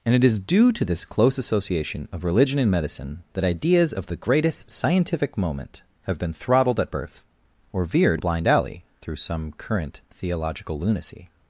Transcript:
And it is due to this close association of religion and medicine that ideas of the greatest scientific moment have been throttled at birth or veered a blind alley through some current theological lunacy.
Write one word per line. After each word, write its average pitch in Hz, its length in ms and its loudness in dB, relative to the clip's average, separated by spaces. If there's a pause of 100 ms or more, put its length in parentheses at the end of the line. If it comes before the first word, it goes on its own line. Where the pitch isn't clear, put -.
And 117 100 4
it 123 80 6
is 113 160 4
due 202 320 4
to 226 140 -2
this 87 200 -2
close 127 320 2
association 87 720 -2
of 85 120 -8
religion 123 340 2
and 123 140 2
medicine 76 520 -2 (100)
that 90 100 -2
ideas 156 500 2
of 95 140 -6
the 87 80 -4
greatest 151 560 0
scientific 160 680 0
moment 73 460 -4 (200)
have 90 140 -2
been 82 160 -4
throttled 127 460 2
at 90 120 -2
birth 71 300 -8 (500)
or 92 140 0
veered 92 360 2
a 80 60 0
blind 82 300 0
alley 87 340 0 (180)
through 78 160 -8
some 80 360 -6
current 85 480 -6 (100)
theological 80 680 -6
lunacy. - 520 -4 (180)